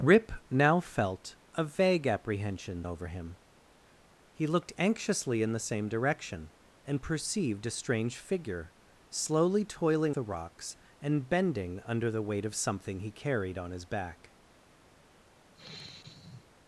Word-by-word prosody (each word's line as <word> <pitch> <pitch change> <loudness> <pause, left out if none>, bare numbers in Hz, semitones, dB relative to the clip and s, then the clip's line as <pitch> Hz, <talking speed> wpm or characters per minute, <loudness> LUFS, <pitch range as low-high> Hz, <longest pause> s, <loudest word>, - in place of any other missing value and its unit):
Rip 200 +11 +9 0.2
now 145 +6 +7
felt 95 - -2 0.2
a 165 - +1
vague 175 -1 +4
apprehension 100 -6 -2
over 90 0 -7
him; 90 0 -10 0.9
he 155 -1 -1
looked 175 +2 +1
anxiously 190 - +2
in 110 0 +2
the 115 0 -2
same 105 -2 -2
direction, 115 - -1 0.3
and 140 0 -1
perceived 155 - -1
a 115 -1 -3
strange 120 0 -1
figure 95 - -4 0.4
slowly 175 +7 +3
toiling 155 -5 +2
the 140 - -1
rocks, 85 -6 -8 0.2
and 145 -2 0
bending 100 - +1
under 115 0 0
the 110 -1 -1
weight 105 0 -2
of 105 - -6
something 100 -2 -2
he 110 +1 -7
carried 105 -7 -2
on 90 -1 -7
his 90 -1 -9
back. 90 -4 -7
115 Hz, 130 wpm, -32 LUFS, 95-155 Hz, 0.9 s, Rip